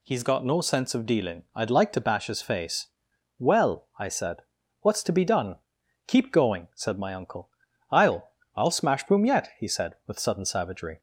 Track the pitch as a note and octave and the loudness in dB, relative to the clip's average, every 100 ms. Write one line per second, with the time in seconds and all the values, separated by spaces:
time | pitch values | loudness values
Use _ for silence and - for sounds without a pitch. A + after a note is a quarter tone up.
0 | _ B2+ B2+ C3 B2+ E3 - C3+ B2+ B2+ | _ -2 2 0 2 0 2 0 0 -4
1 | A2+ A2+ F2+ E2+ _ - A2+ C3+ G#3+ - | 0 0 0 -8 _ -4 2 4 4 0
2 | A#2 G#2 - G#2+ - G2+ E2 - - _ | 0 -2 -2 -8 -4 -4 -2 -8 -8 _
3 | _ _ _ _ C3 A3 D#3 B2 _ - | _ _ _ _ 2 4 2 -2 _ -10
4 | G2+ - F2 E2 _ _ _ _ - - | -8 -6 -6 -8 _ _ _ _ -2 0
5 | - F3+ F3 G#3+ G#2 F#2+ _ _ _ _ | 0 0 2 0 -2 -10 _ _ _ _
6 | - C4 C4 E3+ B2 F#2+ E2+ - - G2 | 0 0 4 4 4 0 -8 -8 -6 -4
7 | G2 F#2+ F2+ F2+ - _ _ _ _ D3 | -6 -8 -10 -14 -16 _ _ _ _ 4
8 | G3 F2+ - _ _ - C3+ - D3+ C3+ | 4 2 -8 _ _ -2 0 0 0 -2
9 | - G3 A3+ C#4 - _ G#2 - F2 - | 2 2 4 2 -2 _ -6 -4 -4 -6
10 | - G#2 - G2 F#2 G2 F2+ F#2 E2 D#2+ | -14 -4 -2 -2 -4 -4 -4 -8 -10 -10